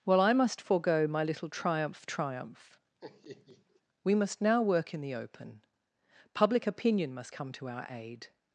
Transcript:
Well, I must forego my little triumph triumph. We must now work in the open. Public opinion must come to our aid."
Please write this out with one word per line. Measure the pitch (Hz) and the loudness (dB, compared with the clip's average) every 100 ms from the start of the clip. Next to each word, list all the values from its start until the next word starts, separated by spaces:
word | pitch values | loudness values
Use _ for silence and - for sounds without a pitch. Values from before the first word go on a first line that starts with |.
Well, | - 185 | 4 6
I | 196 | 6
must | 262 247 - | 6 2 0
forego | - 185 175 160 | 0 2 4 4
my | 156 156 | 2 2
little | 156 156 160 | -2 -4 -6
triumph | - 180 156 151 - - | -4 0 0 -2 -6 -10
triumph. | - 143 127 135 - - _ _ _ 151 - - - - - _ _ _ _ | -4 -4 -4 -10 -14 -20 _ _ _ -20 -20 -20 -20 -20 -20 _ _ _ _
We | 190 | 0
must | 208 196 - | 0 0 0
now | 208 233 | 2 2
work | 214 170 160 | 4 2 0
in | 160 | -8
the | 139 | -8
open. | 123 113 - 113 107 _ _ _ _ _ - _ | -8 -10 -14 -18 -18 _ _ _ _ _ -20 _
Public | - 214 240 | 2 4 4
opinion | 214 - 233 208 147 | 0 0 2 2 0
must | 127 123 | -6 -12
come | - 135 | -10 -10
to | 123 131 | -8 -8
our | 120 - | -8 -10
aid." | 123 113 117 - _ _ | -12 -12 -14 -18 _ _